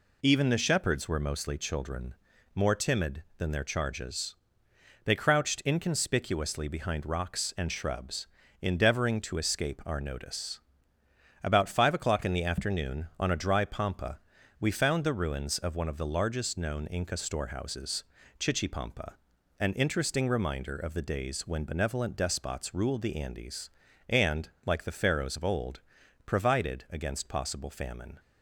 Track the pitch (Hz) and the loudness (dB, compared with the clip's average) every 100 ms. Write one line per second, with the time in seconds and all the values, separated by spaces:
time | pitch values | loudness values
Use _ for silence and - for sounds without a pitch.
0 | _ _ 139 139 135 117 - 175 95 73 | _ _ 6 6 6 4 4 2 4 0
1 | - 78 73 71 - 73 - 73 67 65 | 0 0 0 -2 -4 -4 -2 -4 -4 -6
2 | 62 - _ _ _ 95 101 104 - 120 | -8 -12 _ _ _ 2 2 4 2 0
3 | 80 71 - - 82 73 69 85 71 - | 0 -4 -14 -6 -2 -2 -2 -2 -2 -4
4 | 62 - - - _ _ _ _ - - | -8 -6 -8 -10 _ _ _ _ -20 -8
5 | - 107 - 151 147 - 135 165 180 151 | 0 4 6 6 4 0 2 2 0 -2
6 | - 123 - 82 76 - 76 78 87 78 | 2 0 0 -2 -2 -2 -4 -4 -2 -2
7 | 73 82 90 - - - 85 - 78 62 | 0 -2 -2 -4 -4 -2 -2 -2 -4 -4
8 | 65 - - _ - _ 92 90 110 120 | -6 -10 -10 _ -20 _ 0 6 6 6
9 | 120 110 - 82 80 - 73 67 80 76 | 0 0 -2 -2 -2 -2 -4 -4 -4 -4
10 | 69 64 - - - - _ _ _ _ | -4 -8 -8 -10 -10 -12 _ _ _ _
11 | _ _ _ _ 101 104 98 - 123 175 | _ _ _ _ 4 4 6 4 4 4
12 | 123 104 98 90 85 85 104 92 67 71 | 2 2 2 2 2 0 0 0 0 -4
13 | 82 - 95 82 95 98 101 - 104 90 | -8 -2 0 2 2 2 2 -2 -2 -2
14 | 64 - _ _ - _ 110 - 135 165 | -8 -10 _ _ -20 _ 0 4 2 4
15 | 156 113 82 71 71 - 90 80 80 76 | 0 0 0 0 -2 -2 -2 -2 -2 -2
16 | 76 80 107 123 120 - 82 73 76 87 | -2 0 0 -2 -4 -4 -2 -4 -4 -4
17 | 87 85 - 78 67 67 - - 69 - | -4 -4 -4 -4 -4 -6 -8 -8 -6 -8
18 | - _ - _ - 131 - - 60 - | -8 _ -20 _ -2 0 -2 -4 -8 -8
19 | - - _ _ _ _ 98 98 143 175 | -12 -14 _ _ _ _ 0 2 0 0
20 | 156 135 131 120 85 67 65 69 82 85 | -2 0 2 2 0 -2 -6 -6 -4 -4
21 | 71 71 65 67 - 80 73 78 110 123 | -4 -4 -4 -6 -4 -2 -2 0 0 0
22 | 117 71 90 - 65 65 - 87 117 131 | -4 0 0 0 -4 -8 -6 -2 0 0
23 | 110 76 67 58 58 - - _ _ _ | -2 -4 -6 -8 -10 -12 -14 _ _ _
24 | - 127 90 76 - _ - 82 - - | 2 4 4 2 -4 _ 0 0 0 2
25 | 101 78 67 - 85 85 64 - _ - | 4 4 0 -2 0 0 -2 -10 _ -20
26 | - _ - 104 117 131 76 64 - 80 | -20 _ -2 2 4 2 0 -4 -8 -6
27 | 76 69 - 71 65 69 69 - 65 60 | -4 -4 -4 -4 -4 -6 -10 -8 -8 -8
28 | 64 - _ _ | -14 -18 _ _